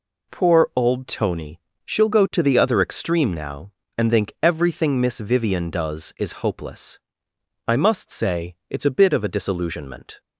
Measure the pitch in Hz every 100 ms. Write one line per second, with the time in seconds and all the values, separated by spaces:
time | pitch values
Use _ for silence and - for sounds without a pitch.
0 | _ _ _ - 180 165 - - 120 127
1 | 127 - 101 85 76 80 _ _ - -
2 | 220 214 196 - 143 120 123 113 92 -
3 | - 170 123 82 73 71 101 _ _ -
4 | 113 113 104 _ 165 160 170 - 151 131
5 | 123 - 104 123 113 92 85 87 80 78
6 | - - 101 - 110 - 71 65 - -
7 | _ _ _ _ _ _ - 120 190 220
8 | - - 104 87 85 - _ - 143 131
9 | 190 139 98 98 - 90 85 80 69 62
10 | - - _